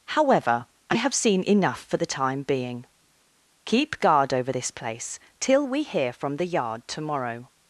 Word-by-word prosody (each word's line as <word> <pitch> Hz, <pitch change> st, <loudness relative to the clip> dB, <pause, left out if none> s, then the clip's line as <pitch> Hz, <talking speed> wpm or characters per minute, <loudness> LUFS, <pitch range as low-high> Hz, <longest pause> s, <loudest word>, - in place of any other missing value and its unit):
However, 215 Hz, -, +3 dB, 0.2 s
I -, -, +3 dB
have 280 Hz, +4 st, +1 dB
seen 195 Hz, -6 st, +4 dB
enough 195 Hz, -2 st, +3 dB
for 170 Hz, -, -2 dB
the 170 Hz, -, -1 dB
time 135 Hz, -2 st, -2 dB
being. 125 Hz, -3 st, -3 dB, 0.8 s
Keep 275 Hz, +7 st, +1 dB
guard 140 Hz, -9 st, +5 dB
over 130 Hz, +1 st, 0 dB
this 125 Hz, 0 st, -2 dB
place 115 Hz, +2 st, -8 dB, 0.2 s
till 270 Hz, +2 st, +4 dB
we 275 Hz, +3 st, -1 dB
hear 275 Hz, -, -2 dB
from 145 Hz, +2 st, -5 dB
the 175 Hz, -, -2 dB
Yard 120 Hz, -10 st, -3 dB
tomorrow." 130 Hz, -6 st, -5 dB
145 Hz, 165 wpm, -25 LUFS, 125-205 Hz, 0.8 s, guard